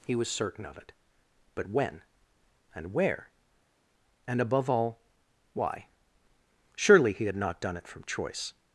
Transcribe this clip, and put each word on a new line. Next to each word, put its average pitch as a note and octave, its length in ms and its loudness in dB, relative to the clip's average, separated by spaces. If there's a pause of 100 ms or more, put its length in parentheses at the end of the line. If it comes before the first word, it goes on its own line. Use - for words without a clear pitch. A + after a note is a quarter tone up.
He B2+ 100 -2
was A#2 160 -2
certain F#2 340 -6
of C#2 120 -14
it. - 140 -20 (600)
But F#2 140 -6
when? G#2+ 340 -2 (720)
And F2 200 -12
where? D3+ 360 -2 (960)
And B2 140 -2
above B2+ 280 0
all A#2 300 0 (540)
why? A#2 340 -6 (880)
Surely D3+ 360 8
he A2 120 -4
had G2 120 -2
not G2 240 -2
done F2+ 160 -4
it - 120 -14
from - 160 -18
choice. - 480 -8 (220)